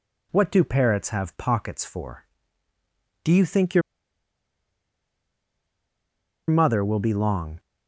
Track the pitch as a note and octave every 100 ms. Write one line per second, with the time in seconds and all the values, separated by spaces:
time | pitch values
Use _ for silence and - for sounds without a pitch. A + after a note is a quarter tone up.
0 | _ _ _ F#3 G3 F#3+ D3+ C3+ B2+ G#2
1 | - G#2+ F#2+ - - A2+ - D#2+ - F2
2 | C2+ A#1 _ _ _ _ _ _ _ _
3 | _ _ - F3+ F3+ G3 F#3 F3+ - _
4 | _ _ _ _ _ _ _ _ _ _
5 | _ _ _ _ _ _ _ _ _ _
6 | _ _ _ _ - D#3+ D#3 A2 G2+ G#2+
7 | A2 G2+ G#2+ F#2+ D#2+ D#2 _ _